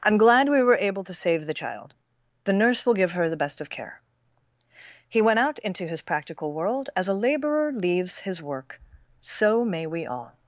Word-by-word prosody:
I'm 210 0 +5
glad 240 +5 +6
we 280 -3 +4
were 245 0 +5
able 195 0 -2
to 185 0 -11
save 165 -3 0
the 155 0 -6
child. - - -10 0.5
The 195 0 +1
nurse 235 +3 +2
will 240 - +4
give 185 -3 +1
her 175 -2 -1
the 165 -1 -6
best 145 +1 -1
of 150 - -10
care." - - -11 1.1
He 225 - +1
went 220 0 +4
out 285 +5 +1
into 185 -4 -4
his 165 -1 -7
practical 155 0 -5
world 225 - -3
as 185 +1 +2
a 195 0 -1
laborer 300 +3 0
leaves 180 -4 +1
his 185 -4 -6
work. 135 -3 -10 0.4
So 220 +3 +3
may 165 -7 -4
we 160 0 -6
all. 125 -1 -9
195 Hz, 200 wpm, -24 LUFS, 165-235 Hz, 1.1 s, glad